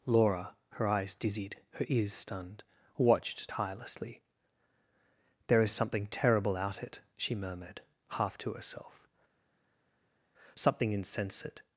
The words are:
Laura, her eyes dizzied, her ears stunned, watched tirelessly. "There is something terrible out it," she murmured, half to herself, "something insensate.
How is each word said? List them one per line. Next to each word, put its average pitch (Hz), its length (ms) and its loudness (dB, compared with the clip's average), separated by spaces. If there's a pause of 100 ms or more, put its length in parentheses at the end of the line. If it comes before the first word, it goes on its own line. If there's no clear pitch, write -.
Laura, 107 500 4 (160)
her 113 160 -2
eyes 101 260 0
dizzied, 101 440 -4 (140)
her - 160 -4
ears 110 260 0
stunned, 95 500 -6 (340)
watched 117 520 2
tirelessly. 110 720 -6 (1300)
"There 113 140 6
is 107 100 4
something 107 360 -2
terrible 107 480 2
out 95 260 -4
it," - 200 -12 (160)
she - 180 -4
murmured, 90 460 -8 (300)
half - 280 -2
to - 140 -4
herself, - 540 -6 (1500)
"something 127 380 2
insensate. - 680 0 (160)